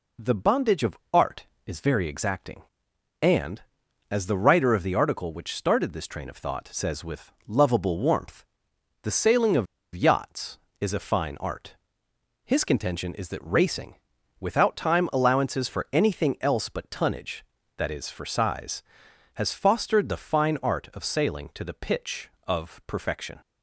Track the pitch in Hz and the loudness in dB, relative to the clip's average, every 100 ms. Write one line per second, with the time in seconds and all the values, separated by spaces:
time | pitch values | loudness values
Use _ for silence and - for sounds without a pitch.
0 | _ - 113 107 190 262 233 180 113 - | _ -8 -2 2 4 4 2 2 0 -2
1 | _ 175 - - - _ - 87 143 120 | _ 4 4 -2 -20 _ -12 -2 0 2
2 | 82 73 104 95 - - - _ _ _ | 0 -2 -4 -4 -8 -16 -20 _ _ _
3 | _ _ 165 147 71 98 - _ _ _ | _ _ 2 2 0 -10 -14 _ _ _
4 | _ 104 92 98 110 175 131 107 90 92 | _ -4 -2 4 6 6 4 2 2 0
5 | 151 - 87 82 - - 165 247 147 80 | 0 0 -6 -8 -10 -4 0 2 0 -6
6 | - 80 65 - 71 67 - - 87 76 | -10 -10 -10 -8 -6 -6 -8 -4 -4 -4
7 | 82 73 - _ - 110 143 120 90 85 | -8 -10 -12 _ -4 2 4 4 0 0
8 | 135 135 - - _ _ _ _ _ _ | 0 0 -4 -20 _ _ _ _ _ _
9 | 110 - 220 247 226 156 98 _ _ 87 | -6 0 2 4 4 2 0 _ _ 0
10 | 143 101 - - - - _ _ 101 98 | 2 2 -2 -14 -16 -16 _ _ -4 -4
11 | - 101 78 71 90 - - - _ _ | -2 -2 -2 -6 -8 -8 -14 -20 _ _
12 | _ _ _ _ - 294 - 131 92 87 | _ _ _ _ -2 -2 2 0 0 -4
13 | 90 - 92 - 82 104 185 - - - | -6 -6 -8 -8 0 2 2 0 -10 -18
14 | _ _ _ _ 92 135 196 - 160 170 | _ _ _ _ -2 2 2 2 0 2
15 | 175 131 127 131 135 135 123 - - 147 | 2 2 4 4 0 -2 -4 -6 -2 2
16 | 214 - 147 - 143 120 - - - - | 2 2 -2 0 0 0 -2 -8 -10 -2
17 | 156 76 - - - _ _ - 78 73 | -2 -2 -10 -14 -16 _ _ -6 -4 -4
18 | - - - - 110 - - - _ - | -10 -12 -6 0 0 -2 -8 -12 _ -20
19 | - _ _ - 107 - 196 226 - 214 | -20 _ _ -6 -4 2 2 2 2 0
20 | 135 87 - 151 151 151 123 78 - - | 2 -6 0 2 2 0 0 -2 -4 -10
21 | - - 143 73 71 - 82 - - - | -4 0 0 -2 -10 -8 -8 -8 -4 -4
22 | - - - _ - 87 82 - - 101 | -4 -10 -12 _ -4 -4 -4 -16 -8 -6
23 | - - - - _ _ | -4 -6 -10 -16 _ _